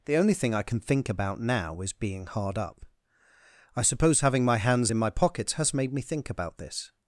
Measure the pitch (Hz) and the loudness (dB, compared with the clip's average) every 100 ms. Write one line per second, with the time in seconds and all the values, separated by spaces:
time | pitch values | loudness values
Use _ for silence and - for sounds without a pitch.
0 | - 151 208 190 123 107 - 117 - 139 | 0 2 2 2 0 0 -2 -4 0 0
1 | 123 95 98 98 113 123 82 82 95 - | 0 -2 -2 -2 -2 -2 -2 -6 -8 -6
2 | 107 95 92 - 98 98 90 - - _ | -6 -6 -8 -4 -4 -4 -6 -10 -20 _
3 | _ _ _ _ _ _ _ - 120 127 | _ _ _ _ _ _ _ 0 0 4
4 | 160 151 139 127 123 117 117 123 120 113 | 4 6 4 4 4 4 4 4 2 2
5 | 110 - 175 - - - 151 139 131 139 | 0 2 2 2 -6 -2 -2 0 -2 -4
6 | - 156 - - 85 - 85 - - _ | -4 -6 -6 -6 -8 -8 -12 -12 -14 _